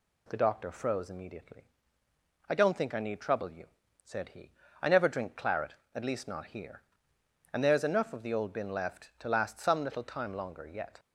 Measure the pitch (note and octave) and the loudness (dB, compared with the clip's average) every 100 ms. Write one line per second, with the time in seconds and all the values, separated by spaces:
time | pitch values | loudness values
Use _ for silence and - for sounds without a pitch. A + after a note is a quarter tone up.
0 | _ _ - A2 A2+ G#2 F2+ - B2 G2+ | _ _ -10 4 4 4 -8 -4 -2 0
1 | F#2 F#2 F2+ E2+ - - _ _ _ _ | -4 -10 -10 -12 -16 -20 _ _ _ _
2 | _ _ _ _ - D#3+ G3+ F3 C3+ A2+ | _ _ _ _ -4 4 4 4 -2 0
3 | G#2+ G#2 - B2+ F#2 E2 E2 _ _ _ | -2 -4 0 0 0 -10 -18 _ _ _
4 | - G#2 F2 F2+ - _ - - D3 F3+ | -10 -8 -8 -12 -20 _ -20 -4 4 6
5 | E3+ C3 G#2 - A2+ E2+ D2 - _ A#2+ | 6 0 -4 -2 0 0 -2 -10 _ -6
6 | B2 B2+ - E2+ - A2+ F#2 - _ _ | -4 -6 -6 -10 -8 -12 -12 -16 _ _
7 | _ _ _ _ _ A#2+ C#3+ D3 D3 G3+ | _ _ _ _ _ 2 4 4 4 2
8 | A3 A#2+ A2+ A2+ G#2 G2 G2+ G2 F2+ - | 0 -4 -2 0 0 -2 -2 -2 -2 -6
9 | - _ A#2+ A2+ A2 - - D#3+ C#3 B2 | -20 _ 0 2 2 0 2 2 0 -4
10 | A#2+ C#3 A2+ G2 F#2 D#2+ D2+ G2+ G2 - | -6 -6 -4 -4 -6 -8 -10 -8 -10 -12
11 | _ | _